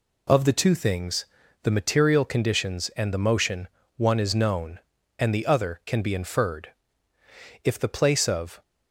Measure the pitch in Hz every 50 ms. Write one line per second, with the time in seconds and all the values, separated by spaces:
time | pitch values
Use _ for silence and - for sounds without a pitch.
0 | _ _ _ _ _ - 139 135 135 139 127 - - 190 175 - - 110 92 87
1 | 87 87 - - - _ _ _ _ _ _ _ _ 113 107 104 - - - 147
2 | 151 151 151 147 131 - - 123 110 113 104 - - 98 92 87 - - - -
3 | 107 104 95 98 98 110 113 110 - - 98 90 90 - _ _ _ _ _ -
4 | 113 113 113 113 104 101 110 110 113 107 98 87 82 80 85 - _ _ _ _
5 | _ _ _ - 127 113 107 107 123 - 151 127 104 87 85 - _ - - 117
6 | 95 104 98 90 90 - - 135 117 90 80 76 - - _ _ _ _ _ _
7 | _ _ _ _ _ _ - - - - - - _ 131 - - - 117 - -
8 | 151 143 147 - - - 98 85 85 85 - - _ _ _ _ _ _